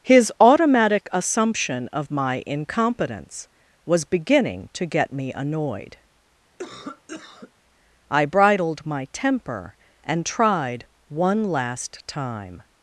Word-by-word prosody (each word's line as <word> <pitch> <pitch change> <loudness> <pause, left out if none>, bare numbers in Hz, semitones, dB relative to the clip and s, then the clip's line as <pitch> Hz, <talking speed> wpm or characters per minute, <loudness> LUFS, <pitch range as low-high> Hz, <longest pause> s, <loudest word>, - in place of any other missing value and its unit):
His 255 -4 +7
automatic 235 -4 +6
assumption 180 - -1
of 150 - -5
my 135 -3 -3
incompetence 225 - -4 0.4
was 175 -1 +1
beginning 180 - 0
to 180 - -5
get 140 - -1
me 135 -1 -7
annoyed. 145 +1 -6 2.1
I 145 +1 +3
bridled 170 -3 +3
my 140 -3 -6
temper 130 - -4 0.3
and 165 +3 -3
tried 155 - 0 0.2
one 185 +8 0
last 125 - -5
time. 110 - -9
155 Hz, 100 wpm, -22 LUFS, 135-210 Hz, 2.1 s, His